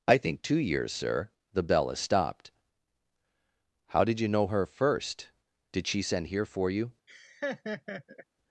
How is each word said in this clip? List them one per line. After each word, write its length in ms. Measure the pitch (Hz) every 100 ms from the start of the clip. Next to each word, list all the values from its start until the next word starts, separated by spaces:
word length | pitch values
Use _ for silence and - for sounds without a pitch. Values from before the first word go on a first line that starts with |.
| -
'I 100 | -
think 240 | - -
two 160 | - 160
years, 340 | 120 69 57
sir, 380 | - 58 62 104 _ _
The 80 | 95
bell 260 | 85 82 65
has 100 | -
stopped.' 520 | - 101 71 - - _ _ _ _ _ _ _ _ _ _ _ _ _ _
'How 160 | 82
did 160 | 104 113
you 80 | 110
know 200 | 104
her 200 | 98 104
first? 640 | 90 - 139 127 - - - _ _ _ _
Did 160 | 95 87
she 140 | 101
send 280 | 92 92 73
here 180 | 98 107
for 240 | 98 92
you? 220 | 101 120 _ _ - - - 285 247 220 214 - 190 - - - _ _